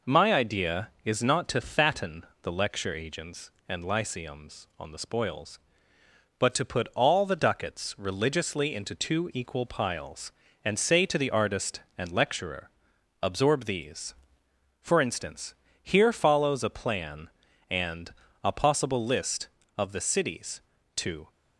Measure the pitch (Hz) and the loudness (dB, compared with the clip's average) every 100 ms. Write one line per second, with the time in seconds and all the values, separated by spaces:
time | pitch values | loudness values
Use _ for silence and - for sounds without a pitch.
0 | - 147 208 175 113 101 87 85 113 _ | 4 4 6 4 2 0 0 -2 -6 _
1 | 110 107 120 160 - 127 - - 151 - | -4 0 2 2 0 -4 0 2 2 2
2 | 92 82 - _ 92 87 101 - 104 80 | -8 -10 -16 _ -6 -2 -2 -2 -6 -6
3 | 82 - 82 85 - _ - 90 87 107 | -8 -10 -12 -14 -18 _ -8 -6 -2 -2
4 | 107 92 80 73 76 - - _ 82 78 | -2 -6 -10 -12 -16 -18 -20 _ -14 -12
5 | - 117 107 - - - _ _ _ _ | -4 -2 -2 -4 -14 -20 _ _ _ _
6 | _ _ _ _ 123 - 131 127 113 - | _ _ _ _ 2 2 -2 -2 -2 4
7 | 127 180 196 175 113 - 80 - - - | 6 6 2 4 2 2 -6 -8 -10 -6
8 | 98 95 120 165 - 147 143 131 101 104 | -4 0 2 2 -2 -2 -2 -2 -8 -6
9 | - 160 175 127 120 127 120 - 101 85 | 0 0 0 -4 -4 -4 -4 -2 -2 -2
10 | 71 - - _ _ _ 107 104 - 170 | -8 -12 -14 _ _ _ -4 -2 4 4
11 | 190 160 135 107 104 98 - - - - | 4 0 2 2 2 0 -4 -8 -16 -10
12 | 87 90 143 - 87 67 - _ _ _ | -4 0 0 -2 -8 -10 -14 _ _ _
13 | _ _ 92 90 135 151 107 92 73 76 | _ _ -2 4 4 4 0 -6 -6 -12
14 | - - _ _ _ _ _ _ - 170 | -14 -14 _ _ _ _ _ _ 2 2
15 | 127 - 85 - - _ _ _ - 185 | 4 -2 -8 -12 -14 _ _ _ 2 6
16 | 233 - 156 147 147 139 110 - 123 101 | 6 6 4 6 4 2 -2 -2 -2 -2
17 | 80 73 82 _ _ _ _ 92 87 85 | -4 -10 -14 _ _ _ _ -2 -2 -6
18 | 85 - _ _ 101 - 147 147 139 131 | -12 -18 _ _ -4 4 2 4 0 0
19 | 113 117 - - - _ _ - 98 98 | 2 0 0 -6 -8 _ _ -4 -4 -2
20 | - 196 147 82 - - _ _ _ - | -2 0 -2 -6 -12 -14 _ _ _ -6
21 | - 78 76 _ _ | -4 -6 -12 _ _